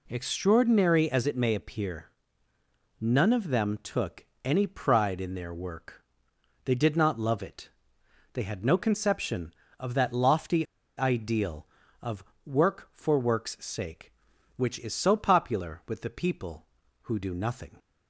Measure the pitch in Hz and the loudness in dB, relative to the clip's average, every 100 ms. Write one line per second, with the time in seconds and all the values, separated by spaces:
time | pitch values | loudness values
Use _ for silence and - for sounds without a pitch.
0 | _ 123 - - 190 226 233 220 180 165 | _ -8 -6 -2 4 4 4 4 6 4
1 | 156 131 123 127 120 104 - - 98 82 | 4 2 0 0 0 0 -4 -6 -4 -6
2 | - _ _ _ _ _ _ _ _ _ | -14 _ _ _ _ _ _ _ _ _
3 | 110 127 185 240 190 123 104 107 - 131 | 0 2 4 2 0 0 0 -2 -4 -2
4 | 95 - _ _ - - 104 - - 120 | -2 -6 _ _ -2 0 0 -2 2 4
5 | 104 90 92 92 87 85 90 82 - - | 2 -2 -6 -6 -6 -6 -8 -8 -14 -20
6 | _ _ _ _ _ _ - 123 151 151 | _ _ _ _ _ _ -4 2 2 4
7 | 156 113 110 110 90 - - _ _ _ | 0 2 0 0 -4 -12 -20 _ _ _
8 | _ _ _ - 98 98 113 180 220 202 | _ _ _ -6 -6 -2 2 2 2 0
9 | 208 190 - 104 80 _ _ _ 127 123 | 0 -2 -4 -6 -6 _ _ _ -4 0
10 | 123 123 127 156 - 165 156 _ _ - | 0 2 4 2 2 -2 -2 _ _ -4
11 | 131 120 110 110 95 76 - _ _ _ | 0 0 0 -2 -2 -6 -16 _ _ _
12 | 120 104 - _ - 135 180 190 - _ | -8 -8 -12 _ -4 2 2 0 -20 _
13 | - 147 120 113 - - - - 87 - | 0 2 2 0 -2 -12 -12 -8 -8 -10
14 | - _ _ _ _ - 123 - 113 - | -20 _ _ _ _ -4 -4 -2 -8 -2
15 | 180 214 - 180 - 107 87 78 - 113 | 2 2 4 2 2 -6 -4 -12 -10 -8
16 | 113 - 180 180 90 80 _ _ _ _ | -8 -2 -4 -2 -8 -10 _ _ _ _
17 | - 107 95 90 110 120 78 - _ _ | -6 -4 -4 -4 -4 -6 -16 -20 _ _